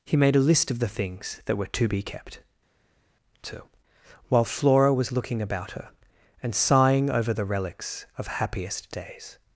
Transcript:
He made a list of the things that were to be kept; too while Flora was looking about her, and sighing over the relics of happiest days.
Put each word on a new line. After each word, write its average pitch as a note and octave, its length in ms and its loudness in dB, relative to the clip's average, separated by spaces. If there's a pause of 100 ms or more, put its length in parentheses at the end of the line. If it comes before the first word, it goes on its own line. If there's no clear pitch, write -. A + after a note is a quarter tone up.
He - 120 0
made C#3 180 4
a C#3 40 8
list C#3+ 320 4
of A#2+ 80 -4
the A#2 80 0
things F#2 580 -8
that A2 120 0
were G2 100 -4
to - 200 0
be G2+ 140 -2
kept; - 380 -12 (1040)
too - 200 -12 (680)
while A#2+ 160 4
Flora C3+ 480 4
was B2+ 200 0
looking A#2+ 280 -2
about G2+ 320 -6
her, - 180 -12 (520)
and A#2 120 -4
sighing C3+ 560 4
over A#2 220 0
the G#2 120 -2
relics G2 640 -6 (120)
of - 80 -8
happiest - 640 -6
days. - 480 -14 (160)